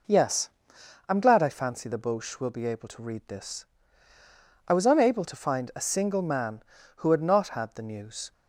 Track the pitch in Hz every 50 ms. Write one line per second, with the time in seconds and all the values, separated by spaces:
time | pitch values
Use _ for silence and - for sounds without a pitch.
0 | _ - 208 185 139 104 - - - - _ _ _ _ _ - - - - _
1 | _ - 190 202 208 254 233 208 156 139 - - 131 127 120 - - 120 117 110
2 | 110 120 117 113 - - - - 131 123 120 120 117 117 113 110 - 110 - -
3 | 113 117 113 107 _ - 101 98 - - - - - _ _ _ _ _ _ _
4 | _ _ _ _ - - - _ _ _ _ _ _ - 180 185 185 247 294 320
5 | 240 247 247 226 170 - - - - 147 135 127 127 120 - 127 - - - 190
6 | 196 208 196 196 180 160 147 131 120 110 107 110 _ _ - - - _ _ -
7 | - 160 160 156 156 170 196 208 190 - - 123 113 110 _ - 110 110 107 104
8 | 104 110 - - - - _ _ _